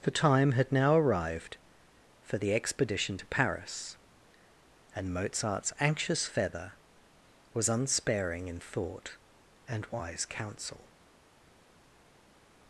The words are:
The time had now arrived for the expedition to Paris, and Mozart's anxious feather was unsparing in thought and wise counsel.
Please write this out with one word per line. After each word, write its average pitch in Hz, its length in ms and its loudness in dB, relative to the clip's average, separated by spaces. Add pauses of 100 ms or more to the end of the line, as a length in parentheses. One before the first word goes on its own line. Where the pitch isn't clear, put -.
The 143 80 0
time 139 420 6
had 127 180 2
now 135 240 6
arrived 87 640 2 (640)
for - 180 -4
the 101 160 2
expedition 104 640 -2
to - 80 -12
Paris, - 720 -2 (960)
and 92 160 -4
Mozart's 98 680 -2
anxious 151 480 0
feather 90 500 -2 (800)
was 110 140 0
unsparing 101 800 0
in 87 140 -8
thought - 560 -8 (500)
and 110 200 -4
wise 85 360 -6
counsel. - 680 -10 (1800)